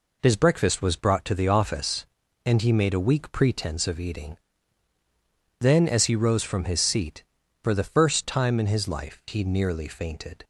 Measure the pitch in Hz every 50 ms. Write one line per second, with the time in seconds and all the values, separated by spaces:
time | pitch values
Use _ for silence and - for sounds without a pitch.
0 | _ _ _ _ - 131 110 101 - 170 170 - - 90 - - 98 92 85 -
1 | - 101 95 92 _ - 101 90 95 95 101 107 101 - 80 71 - - - -
2 | - _ _ _ _ _ _ _ _ 123 120 113 104 120 113 110 101 98 95 92
3 | 90 117 143 151 - - - - 135 131 - - - 101 80 80 - 95 85 85
4 | 87 87 80 78 78 78 80 _ _ _ _ _ _ _ _ _ _ _ _ _
5 | _ _ _ _ _ _ _ _ _ _ _ _ 117 127 147 165 170 - 120 117
6 | - - 117 107 113 113 113 107 - - - 95 85 90 87 80 - - - 117
7 | 87 76 _ - _ _ _ _ _ _ _ _ - 117 104 98 98 - _ 151
8 | 160 151 - - - - - 135 127 123 120 113 110 101 104 107 101 - 82 -
9 | 82 - - _ _ - - 107 98 92 92 95 98 92 85 80 76 71 - -
10 | 87 82 78 - - - - _ -